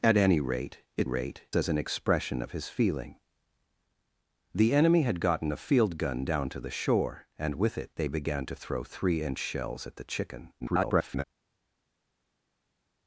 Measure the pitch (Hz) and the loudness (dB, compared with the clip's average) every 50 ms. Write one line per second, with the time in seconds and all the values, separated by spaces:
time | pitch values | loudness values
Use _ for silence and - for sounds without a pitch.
0 | - 113 104 104 101 95 90 76 69 64 64 64 65 69 - - _ _ _ - | 4 4 4 6 6 6 4 4 2 0 -2 -2 -4 -6 -10 -18 _ _ _ -4
1 | 82 67 62 64 64 69 69 - - _ - 87 73 - 80 76 73 - - - | -2 0 -2 -2 -4 -4 -8 -12 -16 _ -2 0 0 2 0 0 0 -4 -8 -4
2 | _ - 90 80 - - - 62 58 - - 80 - - - - 120 98 78 69 | _ 0 0 0 0 -4 -4 -4 -4 -4 -6 -8 -8 -6 -2 0 0 2 0 -2
3 | 60 - - _ _ _ _ _ _ _ _ _ _ _ _ _ _ _ _ _ | -6 -10 -14 _ _ _ _ _ _ _ _ _ _ _ _ _ _ _ _ _
4 | _ _ _ _ _ _ _ _ _ _ - 90 110 113 135 143 156 165 170 170 | _ _ _ _ _ _ _ _ _ _ 2 2 4 4 6 6 6 6 6 4
5 | 143 123 95 85 87 90 82 - 80 76 73 - - - 143 123 113 98 82 76 | 4 2 0 0 2 0 0 2 0 -2 -2 -2 0 2 4 4 4 2 0 -2
6 | 80 71 64 62 67 78 80 76 69 67 - 69 62 65 - - - 143 123 101 | -2 -2 -2 -2 -2 0 0 0 0 -2 -4 -6 -8 -8 -8 -4 0 0 2 2
7 | 76 62 58 - - _ _ - 78 76 71 73 98 113 - - 62 - _ - | 2 -2 -4 -10 -20 _ _ -4 -4 -4 0 0 0 0 0 -4 -8 -8 _ -4
8 | 80 71 71 80 71 78 73 71 67 - 69 - - - 69 62 64 - - - | -4 -2 -2 -2 -2 -2 -2 -2 -4 -6 -8 -12 -6 -6 -6 -6 -6 -8 -8 0
9 | - 92 85 78 78 71 67 - - - - 67 62 55 60 62 - - - - | 0 2 2 2 0 -2 -4 -4 -6 -6 -6 -6 -4 -4 -6 -8 -10 -12 -12 -12
10 | - - - - 98 - - 60 - - _ _ - - - 92 98 - - 85 | -12 -8 -6 -6 -6 -6 -8 -14 -14 -16 _ _ -4 0 0 0 2 4 2 2
11 | - - - 69 69 _ _ _ _ _ _ _ _ _ _ _ _ _ _ _ | 2 0 -6 -6 -6 _ _ _ _ _ _ _ _ _ _ _ _ _ _ _
12 | _ _ _ _ _ _ _ _ _ _ _ _ _ _ _ _ _ _ _ _ | _ _ _ _ _ _ _ _ _ _ _ _ _ _ _ _ _ _ _ _
13 | _ | _